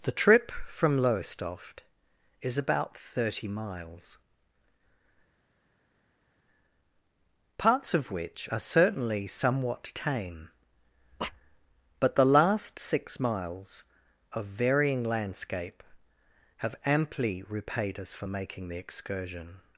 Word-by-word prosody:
The - - -1
trip 230 +3 +7 0.2
from 155 -5 +2
Lowestoft 125 -6 -2 0.6
is 125 0 0
about 140 - 0
thirty 110 -2 -3
miles, 90 -5 -9 3.4
parts 235 0 +3
of 140 -8 +1
which 85 -3 -7
are - - -1
certainly 120 - +3
somewhat 125 +2 -1
tame; 90 - -4 1.5
but - - +2
the 135 - +7
last 160 +10 +5
six - - 0
miles 95 -6 -4 0.5
of 115 -2 -5
varying 130 +4 +2
landscape 110 -4 -4 0.8
have - - -4
amply 135 -10 +1
repaid 105 -1 -5
us 95 - -5
for 100 - -9
making 95 -2 -7
the 85 - -7
excursion. 90 -1 -8
110 Hz, 95 wpm, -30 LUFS, 95-135 Hz, 3.4 s, trip